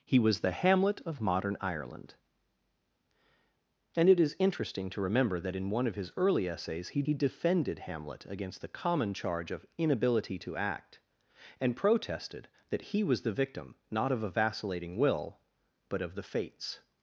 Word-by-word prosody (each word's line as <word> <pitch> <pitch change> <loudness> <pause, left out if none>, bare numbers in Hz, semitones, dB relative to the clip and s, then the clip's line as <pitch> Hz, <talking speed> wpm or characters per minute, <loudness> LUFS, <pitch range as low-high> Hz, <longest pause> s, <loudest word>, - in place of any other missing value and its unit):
He 130 - +6
was 110 -3 +4
the 95 - +2
Hamlet 190 - +4
of 160 -7 -7
modern 100 0 +1
Ireland. 90 -7 -6 1.8
And 170 +2 +5
it 185 -2 +9
is 150 -3 +3
interesting 175 - 0
to 100 - -6
remember 100 -2 +2
that 95 0 -4
in 95 +1 -3
one 120 +4 +1
of 110 - -1
his 95 -4 -6
early 180 - +3
essays 85 +1 -6
he 145 - 0
he 150 +1 +1
defended 155 +4 +1
Hamlet 75 -3 -9
against 95 -2 -8
the - - -11
common 170 - 0
charge 85 -3 -4
of - - -7
"inability 125 - +2
to - - -8
act," - - -4 0.6
and 125 -2 +1
protested 225 +3 0 0.2
that - - -3
he 210 +1 +1
was 130 - +2
the 115 - -1
victim, 135 - -3 0.2
not 120 +5 +1
of 120 -4 0
a 105 - -2
vacillating 95 -4 -1
will, 140 +2 +1 0.5
but - - -2
of - - -5
the - - -6
fates. - - -5
110 Hz, 170 wpm, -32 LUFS, 95-150 Hz, 1.8 s, it